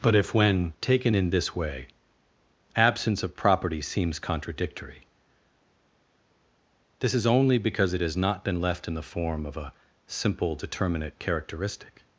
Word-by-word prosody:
But 115 Hz, -2 st, +5 dB
if 100 Hz, -, +3 dB
when 95 Hz, -6 st, +4 dB
taken 125 Hz, -3 st, +3 dB
in 95 Hz, -3 st, +2 dB
this 90 Hz, 0 st, 0 dB
way 75 Hz, -7 st, -5 dB, 0.9 s
absence 110 Hz, -3 st, +4 dB
of 90 Hz, -, -7 dB
property 90 Hz, -5 st, +2 dB
seems 80 Hz, +1 st, -2 dB
contradictory, -, -, -6 dB, 1.9 s
this 125 Hz, -, +1 dB
is 125 Hz, -2 st, +1 dB
only 130 Hz, +2 st, +5 dB
because 100 Hz, -4 st, +1 dB
it 90 Hz, -, -1 dB
has 85 Hz, -1 st, -1 dB
not 95 Hz, +1 st, 0 dB
been 90 Hz, -3 st, -1 dB
left 90 Hz, 0 st, -2 dB
in 85 Hz, -, -3 dB
the 80 Hz, -, -6 dB
form 80 Hz, 0 st, -4 dB
of 75 Hz, +1 st, -8 dB
a 75 Hz, -3 st, -9 dB, 0.3 s
simple -, -, -1 dB
determinate 80 Hz, -4 st, -4 dB
characteristic. 100 Hz, +5 st, -5 dB
90 Hz, 145 wpm, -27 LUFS, 80-105 Hz, 1.9 s, But